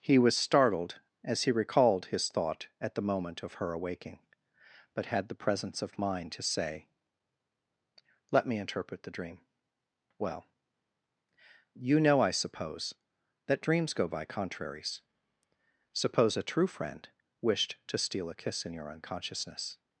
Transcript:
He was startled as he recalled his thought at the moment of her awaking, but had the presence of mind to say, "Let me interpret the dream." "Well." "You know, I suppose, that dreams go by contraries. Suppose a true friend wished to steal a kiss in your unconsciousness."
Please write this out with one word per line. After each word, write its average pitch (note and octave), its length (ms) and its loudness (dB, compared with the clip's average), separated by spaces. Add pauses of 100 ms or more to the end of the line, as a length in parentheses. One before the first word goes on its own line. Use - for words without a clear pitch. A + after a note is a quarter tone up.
He C#3 140 6
was A#2+ 180 8
startled G#2+ 640 4 (240)
as - 200 -2
he C3+ 80 4
recalled A2+ 560 4
his - 220 -2
thought D#2+ 400 -2 (120)
at A2 140 -6
the G#2+ 80 -2
moment F#2 400 -2
of F2+ 120 -12
her F2+ 160 -4
awaking, F2 460 -6 (800)
but G#2+ 100 -4
had G#2 240 -2
the - 60 -8
presence - 480 -2
of - 160 -8
mind F#2+ 320 -4
to - 100 -12
say, D#2 460 -4 (1400)
"Let C3+ 160 6
me A#2 100 0
interpret F#2+ 460 -6
the - 140 -12
dream." E2+ 240 -10 (760)
"Well." E2+ 280 -4 (1300)
"You B2+ 240 2
know, D3 200 6
I G2 120 4
suppose, - 640 -6 (500)
that C3+ 160 -2
dreams D#3+ 320 0
go F#2 140 0
by D#2+ 180 -6
contraries. D#2+ 760 -8 (920)
Suppose A2+ 420 2
a G2 80 -2
true F3+ 240 2
friend D2 400 -8 (320)
wished - 360 0 (100)
to - 140 -4
steal F#2 280 -4
a E2 80 -8
kiss - 300 -6
in E2 80 -6
your D2+ 180 -8
unconsciousness." - 840 -8 (240)